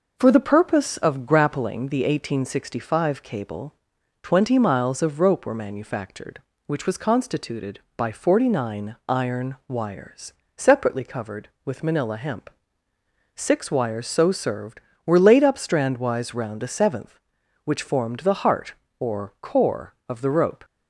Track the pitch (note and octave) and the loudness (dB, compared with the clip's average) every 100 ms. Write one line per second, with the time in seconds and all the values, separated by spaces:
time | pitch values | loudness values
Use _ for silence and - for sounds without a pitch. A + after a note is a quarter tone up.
0 | _ _ B3+ C4+ - D4 F4+ D#4 - - | _ _ 6 6 6 4 4 0 0 0
1 | E3 C3+ A#2+ D#3 D3+ - A2+ - C3+ C#3+ | 0 0 2 4 4 0 -4 -4 -4 -2
2 | B2 D3 - C#3 B2+ C#3 - A#2+ - D#3+ | 0 -2 -2 -4 -2 -6 -6 -10 -2 0
3 | D#3+ C3+ - G#2 G2+ D#2+ C#3 _ _ _ | 0 -4 -8 -10 -8 -10 -10 _ _ _
4 | _ _ - F3+ G#3+ C4 G#3+ B2+ B2 C3+ | _ _ 0 2 4 4 4 2 0 -2
5 | D#3+ D3 F#3+ F3 - A2+ G2+ G#2 G#2+ G#2 | -4 2 2 2 -4 -8 -8 -10 -8 -8
6 | F#2+ - - - _ _ - C#3+ - F#3 | -8 -14 -16 -18 _ _ -8 -4 -4 -4
7 | - A#3+ - D#3 - A2+ G2+ - _ - | 0 0 0 -8 -6 -10 -10 -12 _ -6
8 | A#2 G#2+ E3 G3+ B3+ F3 A#2 G#2 G#2 - | -6 -2 2 4 4 0 -2 -6 -8 -10
9 | - B2+ B2+ B2 C3 C3 - B2 G#2 F#2+ | -2 -2 0 -4 -6 -10 -8 -6 -6 -10
10 | - - - _ _ - - C#4+ - B2+ | -18 -20 -20 _ _ 0 4 4 2 -4
11 | B2 C3+ G#2+ G#2 - _ - B2+ D#3+ D#3+ | -8 -10 -10 -12 -14 _ -10 -6 -2 -2
12 | A2+ A2 D3 A#2 - _ _ _ _ _ | -2 -6 -8 -10 -14 _ _ _ _ _
13 | _ _ _ - - D4 - C#3+ A#2 A2 | _ _ _ -12 -2 -2 0 -2 -2 -4
14 | A#2+ - E3 F#3+ - G#2 G#2 - _ _ | -4 2 2 2 -6 -6 -12 -18 _ _
15 | - F3 F#3+ C4 C#4 C4+ - E3 C3+ B2 | 2 6 8 8 6 0 -2 0 0 -2
16 | B2 A#2+ A#2+ A#2 A2 G#2+ B2 - G#3 A#2+ | -2 -4 -4 -6 -6 -6 -10 0 0 0
17 | - _ _ _ _ _ - D3 - C#3 | -12 _ _ _ _ _ -4 -4 -2 -2
18 | A#2 A#2+ E3+ G3 A3+ C3 - - _ _ | -2 -2 0 2 2 0 -4 -20 _ _
19 | B2 G2+ G2+ _ - C4+ E3+ - - _ | -6 -6 -8 _ -2 2 2 0 -10 _
20 | - A#2+ C3+ D#3 B2 - - _ | -12 -6 -2 0 0 -2 -20 _